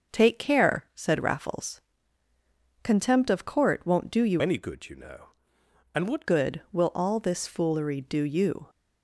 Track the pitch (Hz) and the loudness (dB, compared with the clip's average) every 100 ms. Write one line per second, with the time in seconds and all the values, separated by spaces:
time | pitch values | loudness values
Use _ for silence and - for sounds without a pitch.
0 | _ - 226 - - 285 190 - _ - | _ 4 4 4 0 4 4 2 _ -8
1 | - 156 - 143 - - - - _ _ | -2 0 0 -2 -6 -8 -12 -14 _ _
2 | _ _ _ _ _ _ _ _ - 208 | _ _ _ _ _ _ _ _ 0 0
3 | - 254 254 185 - - 254 - - 180 | 4 2 4 0 0 2 2 0 0 -2
4 | - 226 233 170 151 143 - 69 - 67 | 0 0 2 2 0 -2 -6 -12 -16 -18
5 | 62 60 - _ _ _ _ _ _ 151 | -18 -18 -20 _ _ _ _ _ _ -4
6 | 185 302 - 165 135 151 _ 175 170 - | -2 -4 0 0 0 -6 _ -2 0 0
7 | 185 220 185 175 - - 165 156 151 139 | -2 -2 -2 -4 -8 -2 -2 0 -2 -6
8 | 131 151 147 156 196 - - _ _ _ | -4 -2 -2 0 0 -2 -12 _ _ _